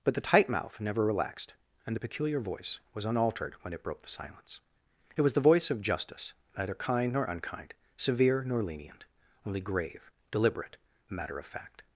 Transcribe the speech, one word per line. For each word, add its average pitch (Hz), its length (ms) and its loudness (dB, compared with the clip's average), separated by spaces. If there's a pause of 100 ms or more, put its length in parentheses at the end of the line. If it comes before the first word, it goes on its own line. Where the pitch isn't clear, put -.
But 131 120 2
the 135 60 -2
tight - 280 6
mouth 85 300 -4
never 107 260 0
relaxed, - 480 -2 (320)
and 113 100 -4
the 110 40 -2
peculiar 147 440 -4
voice 92 380 -6 (140)
was 104 120 -8
unaltered 113 560 0
when 90 120 -8
it 82 100 -10
broke 78 200 -8
the - 60 -14
silence. - 500 -12 (560)
It 160 80 0
was 139 100 4
the 139 80 2
voice 160 300 8
of 113 100 -2
justice, - 520 -4 (240)
neither 95 180 -4
kind 123 380 0
nor 131 120 0
unkind, - 480 -8 (220)
severe 131 480 4
nor 123 200 0
lenient, 76 420 -8 (400)
only 98 160 -2
grave, 92 500 -4 (200)
deliberate, 110 460 2 (320)
matter 76 300 -6
of - 60 -10
fact. - 380 -14 (120)